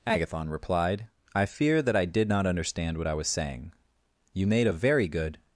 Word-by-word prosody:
Agathon 80 -1 -1
replied: 90 +6 -1 0.3
I 100 0 +3
fear 155 +8 +2
that 120 -5 +1
I 90 - +3
did 110 +5 +1
not 100 -2 +1
understand 85 -2 -2
what 80 0 -3
I 80 - -1
was 75 +1 -4
saying. 70 -7 -3 0.6
You 95 +1 -1
made 115 +2 +4
a - - +4
very 130 - +3
good 80 -1 -5
90 Hz, 195 wpm, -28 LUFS, 80-110 Hz, 0.6 s, made